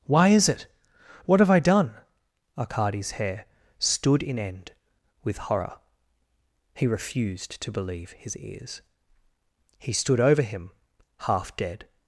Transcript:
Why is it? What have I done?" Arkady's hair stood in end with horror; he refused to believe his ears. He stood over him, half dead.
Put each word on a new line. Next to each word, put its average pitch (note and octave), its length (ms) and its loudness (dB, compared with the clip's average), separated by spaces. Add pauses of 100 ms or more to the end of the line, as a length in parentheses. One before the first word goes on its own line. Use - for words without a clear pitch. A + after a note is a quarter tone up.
Why E3 240 4
is G#3 200 6
it? - 180 -4 (580)
What F#3+ 140 4
have G3+ 100 6
I F#3+ 100 6
done?" E3+ 360 2 (600)
Arkady's G#2 540 -4
hair G2+ 340 -8 (320)
stood - 460 0
in C3 160 -6
end F#2+ 320 -10 (520)
with G#2 140 -4
horror; - 400 -4 (960)
he - 140 -2
refused G#2+ 760 -4
to - 100 -8
believe F#2 420 -8
his - 240 -14
ears. G#2+ 440 -14 (960)
He - 140 -8
stood A#2 300 0
over C#3+ 220 6
him, G2+ 280 -8 (500)
half - 360 -2
dead. F#2 320 -8 (180)